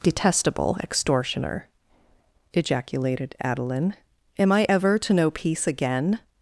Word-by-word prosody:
"Detestable - - +2
extortioner!" 125 -1 -1 0.9
ejaculated 130 -4 -2
Adeline: 130 +8 -2 0.4
"am 195 -1 +5
I 205 +1 +4
ever 195 +2 +4
to 220 -1 +1
know 165 -3 +4
peace 160 0 -3
again?" 145 - -1
160 Hz, 105 wpm, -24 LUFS, 130-195 Hz, 0.9 s, am